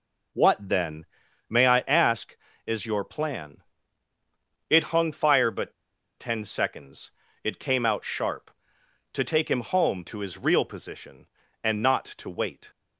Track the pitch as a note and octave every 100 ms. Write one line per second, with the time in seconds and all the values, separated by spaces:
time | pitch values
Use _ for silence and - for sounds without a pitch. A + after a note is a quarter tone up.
0 | _ _ _ A2+ E3+ - G2+ F#2+ E2 D#2
1 | E2+ _ _ _ _ A#2 B2+ B2 - D#3
2 | C3+ A#2 - - _ _ - A2+ A2+ G#2
3 | F#2+ - D3+ G#2+ D2+ C#2+ _ _ _ _
4 | _ _ _ _ _ _ _ D#3+ C#3+ E3
5 | E3 - D3+ C#3 A#2+ G2+ G2+ _ _ _
6 | _ _ B2 A2+ G2+ - G2 - C#2 C2+
7 | - _ _ _ G#2+ G2 - C3 A#2 G#2
8 | - - A2 D2 _ _ _ _ _ _
9 | _ - B2+ D#3+ D#3 B2+ A2+ F#3 D3+ F#2+
10 | F2 G#2 G2 F2 C3 E3+ A#2+ G2 F2 D#2
11 | - C#2 D2+ _ _ _ A2 G#2+ B2 C3
12 | - - G2+ F2+ G#2+ C#2+ - _ _